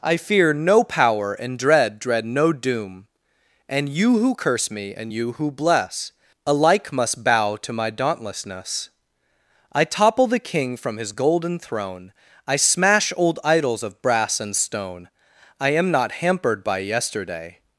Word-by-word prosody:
I 165 +2 +2
fear 170 -2 +3
no 195 +10 +4
power 105 - +1
and 125 0 -9
dread 125 -7 +4
dread 115 -1 -1
no 145 +8 +1
doom; 110 - -6 0.6
And 140 +1 -2
you 220 - +3
who 255 +3 +2
curse 120 - -1
me 100 -1 -9
and 110 0 -11
you 115 +2 -4
who 150 +4 -4
bless 145 - -1 0.3
Alike 150 +5 +3
must 120 -2 -1
bow 105 -2 +3
to 120 - -9
my 110 -1 -3
dauntlessness. 110 - -5 0.8
I 150 +2 +3
topple 220 +8 +3
the 250 0 0
king 130 -11 -4
from 115 -1 -7
his 110 -3 -7
golden 170 +10 -1
throne, 95 - -9 0.3
I 135 - 0
smash 195 +8 +5
old 170 -2 0
idols 155 -8 +1
of 100 - -12
brass 110 -1 +1
and 105 -2 -8
stone, 95 -4 -3 0.5
I 135 - +2
am 170 +4 +1
not - - +1
hampered 175 - -1
by 95 - -2
yesterday. 95 -5 -5
125 Hz, 155 wpm, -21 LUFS, 105-165 Hz, 0.8 s, smash